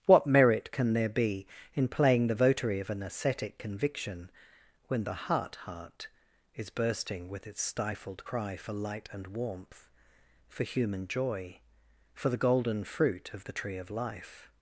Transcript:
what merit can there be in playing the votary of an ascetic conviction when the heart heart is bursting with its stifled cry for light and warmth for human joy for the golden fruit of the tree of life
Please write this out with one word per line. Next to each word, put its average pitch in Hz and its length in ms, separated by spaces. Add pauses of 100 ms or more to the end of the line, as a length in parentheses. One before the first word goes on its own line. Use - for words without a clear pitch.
what 185 180
merit 131 460
can 117 220
there 113 160
be 104 360 (300)
in 131 120
playing 127 380
the 113 100
votary 123 440
of 98 100
an 98 140
ascetic - 560
conviction 101 720 (560)
when 120 160
the - 260
heart - 280
heart - 500 (480)
is 110 160
bursting 104 580
with 98 160
its - 160
stifled 104 640
cry 104 340
for - 160
light 104 380
and 95 160
warmth 98 600 (600)
for - 140
human 101 460
joy 104 520 (540)
for - 160
the 120 60
golden 117 480
fruit 107 500
of 98 100
the - 80
tree 98 240
of 92 140
life 107 640 (100)